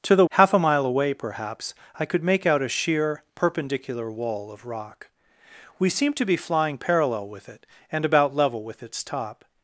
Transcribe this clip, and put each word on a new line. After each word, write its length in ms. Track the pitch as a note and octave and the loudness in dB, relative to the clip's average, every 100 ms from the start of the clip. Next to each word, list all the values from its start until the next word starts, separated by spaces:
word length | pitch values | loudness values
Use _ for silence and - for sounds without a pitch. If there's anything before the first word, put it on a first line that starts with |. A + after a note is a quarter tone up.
To 120 | - | 8
the 100 | F#3+ F3+ | 8 8
half 240 | - F#3+ | 6 6
a 60 | G3 | 6
mile 260 | D#3+ D3 | 2 2
away, 280 | C3+ C3 C#3+ | 2 0 -2
perhaps, 600 | C#3 A2+ F#2+ G#2+ A2+ - - - - | -4 -8 -8 -10 -10 -14 -16 -20 -8
I 60 | |
could 180 | D#3+ F3 | -2 -2
make 220 | E3+ F#3+ | 0 2
out 160 | F3+ D3 | 2 2
a 80 | C3 | 0
sheer, 540 | - - D#3 D#3 D3 _ | -4 -2 0 -2 -4 _
perpendicular 760 | - F3 E3 C#3 C3+ - A#2 A2+ | -2 -2 -2 -4 -6 -6 -8 -8
wall 420 | A2 A#2 G#2+ G#2 | -6 -6 -6 -8
of 140 | G#2 | -14
rock. 440 | A#2+ A2 G#2+ - - _ _ _ _ - - _ | -10 -10 -12 -18 -20 _ _ _ _ -20 -20 _
We 120 | F#3 | -2
seemed 260 | - C#4+ C#4+ | 2 -2 0
to 80 | |
be 120 | G#3+ E3+ | 0 -2
flying 400 | - D#3+ D#3 C#3 | 0 0 0 -4
parallel 500 | - E3+ C#3+ A2 G2+ | 0 2 2 -2 -8
with 220 | G2+ - | -14 -18
it 160 | A2 _ - _ | -20 _ -20 _
and 140 | D#3 | -4
about 300 | D3+ D3+ C#3+ | 2 4 4
level 280 | C#3 C#3+ A#2 | 2 0 -2
with 180 | A2 - | -10 -14
its 220 | A#2 - | -14 -12
top. 400 | - C#3 A2 - _ _ | -8 -8 -8 -12 _ _